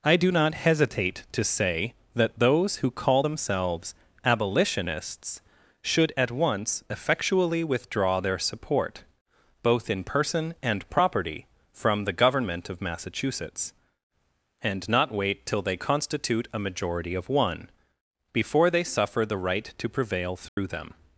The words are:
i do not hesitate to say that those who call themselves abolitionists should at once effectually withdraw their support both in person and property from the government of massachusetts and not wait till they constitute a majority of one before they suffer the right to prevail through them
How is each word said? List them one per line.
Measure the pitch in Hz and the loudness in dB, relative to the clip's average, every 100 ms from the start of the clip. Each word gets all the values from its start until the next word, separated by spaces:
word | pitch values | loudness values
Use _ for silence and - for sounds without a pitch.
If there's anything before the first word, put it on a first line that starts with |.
i | 147 170 | 4 4
do | 180 | 4
not | 180 156 | 4 2
hesitate | 156 165 156 143 - 92 - - | 2 2 4 2 2 -4 -6 -6
to | - | -2
say | 110 - 95 82 110 _ _ | -2 0 0 0 -6 _ _
that | 117 113 - | 0 0 4
those | 123 156 196 - | 4 4 2 0
who | 131 | -2
call | - - 131 | 0 2 4
themselves | 147 151 - 95 92 85 - - _ _ | 2 -2 -2 0 0 -2 -6 -16 _ _
abolitionists | 127 113 104 110 202 - 87 78 - - - - _ _ _ _ | 0 2 2 2 2 0 -4 -4 -8 -8 -8 -10 _ _ _ _
should | - - 160 | -2 2 2
at | 135 123 | 2 -2
once | 123 160 101 107 - _ | 2 0 0 -2 -6 _
effectually | 107 - 160 - 185 175 165 | -6 -2 0 2 2 2 0
withdraw | 160 123 - 110 95 92 | 0 -2 -2 0 2 2
their | 95 92 | 0 -2
support | - - - 139 87 - - _ _ _ _ _ | -4 -6 -2 0 0 -8 -20 _ _ _ _ _
both | 120 120 - | 2 2 0
in | 98 | -4
person | 90 139 151 165 160 165 | -2 -2 0 -2 -4 -4
and | 123 101 - | -2 -2 0
property | - 180 104 85 78 _ _ _ | 2 2 0 -4 -8 _ _ _
from | - 113 104 | -2 0 0
the | 101 | -2
government | 87 123 135 110 87 - | 4 4 4 -2 -4 -8
of | 90 | -8
massachusetts | 92 82 90 - 135 - 82 - - _ _ _ _ _ _ _ _ _ | -6 -6 -8 -6 -4 -4 -8 -8 -10 _ _ _ _ _ _ _ _ _
and | 110 98 98 | -4 -4 2
not | 117 151 | 2 2
wait | 107 98 101 | 0 -2 -4
till | - 107 | -2 -2
they | 95 92 | -2 -4
constitute | - 143 - 147 - 113 - | 0 -2 0 -4 -2 -2 -2
a | 110 | -4
majority | 98 90 90 87 85 | -4 -4 -4 -4 -4
of | 90 90 | -6 -2
one | 139 104 80 - _ _ _ _ _ _ | 0 0 -2 -12 _ _ _ _ _ _
before | 117 - 151 170 | -2 2 4 4
they | 170 | 2
suffer | 175 - 104 - | -2 0 0 0
the | 110 101 | -2 -2
right | 90 95 - - | -2 -2 -4 -8
to | 120 | -4
prevail | - 117 92 90 92 | -4 -2 -2 -2 -6
through | - - 95 | -8 -6 -4
them | 80 76 - _ | -6 -10 -18 _